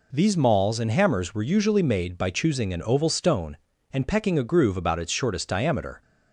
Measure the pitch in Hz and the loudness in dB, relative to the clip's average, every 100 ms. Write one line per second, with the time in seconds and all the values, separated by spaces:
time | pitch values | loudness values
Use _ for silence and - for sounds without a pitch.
0 | _ 131 208 185 127 101 98 113 113 123 | _ 0 2 4 4 4 2 0 -2 2
1 | 202 101 87 107 113 208 208 208 165 98 | 2 0 -2 -4 0 0 2 2 2 0
2 | 87 90 95 - 165 131 101 85 107 139 | -2 -4 -4 0 -2 -2 -4 -4 0 0
3 | 156 - 185 123 78 73 _ _ _ 135 | 0 0 0 0 -4 -12 _ _ _ -4
4 | 131 214 208 165 120 170 120 92 85 82 | -2 -2 0 0 2 2 2 2 -2 -2
5 | 85 - 127 87 - 95 147 117 64 58 | -4 -2 -2 -4 -4 -2 0 -2 -6 -14
6 | _ _ _ | _ _ _